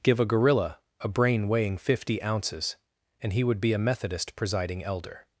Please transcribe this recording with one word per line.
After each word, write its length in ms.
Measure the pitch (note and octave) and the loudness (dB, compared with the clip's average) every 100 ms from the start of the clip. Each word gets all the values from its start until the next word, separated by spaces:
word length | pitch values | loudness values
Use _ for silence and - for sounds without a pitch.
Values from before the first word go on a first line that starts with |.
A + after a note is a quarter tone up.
Give 160 | - A#2+ | 4 4
a 60 | |
gorilla 540 | A2 A2+ C3 C3 E2 - _ _ | 2 4 4 4 0 -8 _ _
a 60 | A2 | -4
brain 400 | G2+ B2 A#2 G2+ | 2 2 2 2
weighing 300 | A2+ G#2 F#2+ | 0 0 -2
fifty 460 | - A#2+ - G#2+ | 0 0 0 -2
ounces, 520 | G#2+ A2 - - - - _ _ _ _ | -2 -2 -4 -6 -8 -10 _ _ _ _
and 120 | A2 | -4
he 100 | G2+ | 0
would 180 | A#2+ G#2+ | 0 2
be 120 | A2+ | 2
a 60 | G#2+ | 2
Methodist 560 | A2 B2+ G2 F2+ - | 0 -2 -4 -6 -8
Presiding 480 | - G2+ G2 F2+ F#2 | -6 -4 -2 -2 -4
Elder. 440 | F2 F#2 F2 - _ _ | -6 -6 -8 -16 _ _